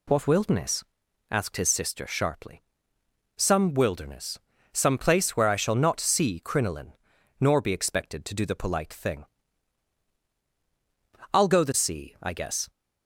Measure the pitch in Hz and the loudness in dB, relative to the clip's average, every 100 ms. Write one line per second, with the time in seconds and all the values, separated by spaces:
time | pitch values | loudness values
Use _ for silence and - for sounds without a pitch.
0 | - 143 139 170 208 104 69 - - _ | 2 0 4 2 2 -2 -2 -6 -8 _
1 | _ _ _ 107 - - 90 - 87 - | _ _ _ -4 -4 -4 -2 -2 -4 -8
2 | 67 - 92 76 - - _ _ _ _ | -10 -4 -4 -4 -18 -20 _ _ _ _
3 | _ _ _ - - 196 190 135 120 87 | _ _ _ -4 2 4 4 4 2 0
4 | 71 65 - - _ _ _ - 143 131 | -10 -12 -12 -14 _ _ _ 0 0 2
5 | - 175 - - 107 101 - 113 160 - | 2 2 2 0 2 2 0 2 2 0
6 | - - 143 82 - 151 107 76 69 - | -2 0 0 -2 -4 -2 -2 -4 -12 -20
7 | _ _ _ _ 131 147 101 92 - 92 | _ _ _ _ 2 4 0 -2 -2 -2
8 | - 78 - 101 98 95 98 82 80 - | -4 -12 -8 -4 -4 -2 -2 -4 -6 -8
9 | 101 73 73 _ _ _ _ _ _ _ | -8 -8 -14 _ _ _ _ _ _ _
10 | _ _ _ _ _ _ _ _ _ _ | _ _ _ _ _ _ _ _ _ _
11 | _ _ - 180 202 180 143 131 - 78 | _ _ 0 2 6 4 4 0 -2 -4
12 | 71 _ 92 85 78 - - _ _ _ | -12 _ -10 -8 -6 -6 -8 _ _ _